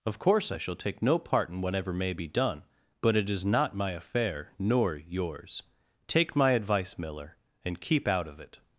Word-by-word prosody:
Of 110 -1 -3
course 200 - +4
I - - -3
shall 90 - -4
take - - -5
no - - +4
part - - +1
in 90 +2 -6
whatever 95 0 -2
may 95 +1 -1
be 85 -1 -6
done, 75 - 0 0.4
but 115 -1 +5
it 105 -2 +2
is 100 -2 -1
not 100 0 +2
my 100 -1 -1
affair, 90 -2 -3
nor 100 -4 +2
yours. 85 +1 -5 0.4
Take 165 0 +3
my 135 -2 +6
advice, 105 -5 0
Miller, 75 -3 -8 0.3
and 90 -1 -4
keep 145 - +1
out 90 -4 +2
of 75 0 -15
it.' - - -17
95 Hz, 200 wpm, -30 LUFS, 85-110 Hz, 0.4 s, my